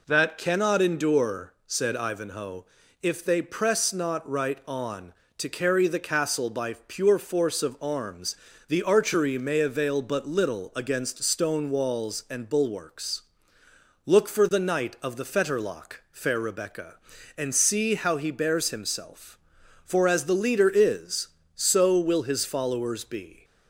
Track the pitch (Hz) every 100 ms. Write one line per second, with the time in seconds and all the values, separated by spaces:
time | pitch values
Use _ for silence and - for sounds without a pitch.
0 | - 151 160 - 175 180 214 202 185 165
1 | 156 151 113 95 90 _ _ - 123 117
2 | 117 104 104 95 98 92 - _ _ _
3 | 175 160 - 170 165 - 220 214 - 185
4 | 170 160 147 139 135 135 - 131 120 101
5 | 90 _ _ - 147 - 180 185 185 170
6 | - 151 143 - 120 113 117 113 - -
7 | 196 196 - 175 170 - 143 123 147 147
8 | 107 87 90 - - - - 165 190 214
9 | 214 175 147 131 135 151 147 131 147 143
10 | 123 143 143 175 170 107 92 127 123 131
11 | 127 - - - 165 156 147 139 131 120
12 | 110 107 - 127 110 147 135 98 80 -
13 | - - _ _ _ _ _ - _ _
14 | - 196 208 214 196 190 185 160 120 -
15 | 135 120 127 196 156 131 104 80 - -
16 | _ - 147 117 113 98 104 - 85 -
17 | - - - - 143 127 - 208 220 202
18 | 180 156 156 127 151 165 - 113 98 -
19 | 85 - - - _ _ - - - 185
20 | 180 175 143 185 233 226 196 196 202 95
21 | 85 - - _ _ - - 196 185 180
22 | 165 170 127 135 - 143 131 123 120 113
23 | - 110 85 - _ _